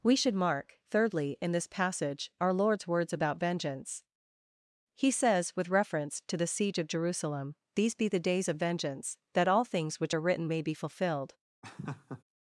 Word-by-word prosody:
We 240 +3 +7
should 260 -1 +3
mark, 175 -7 -1
thirdly, 175 -11 +1
in 175 - -1
this 170 -1 0
passage, 180 -7 -2
our 185 +1 +4
Lord's 200 0 +2
words 170 0 0
about 155 -4 0
vengeance. 175 -6 -3 0.9
He 270 -1 +4
says, 220 -9 +3
with 185 -1 -2
reference 180 -7 +1
to 185 - -2
the 170 0 0
siege 200 +1 0
of 165 - -2
Jerusalem," 155 -4 -2 0.2
These 220 +3 +3
be 225 -2 0
the 200 -3 +1
days 185 +1 +1
of 165 - -1
vengeance, 170 -5 -3
that 180 0 +4
all 205 +6 +6
things 165 -9 -3
which 160 0 0
are 165 - +1
written 170 -1 +1
may 160 0 -1
be 155 0 -2
fulfilled. 155 -2 -3
175 Hz, 175 wpm, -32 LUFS, 160-190 Hz, 0.9 s, We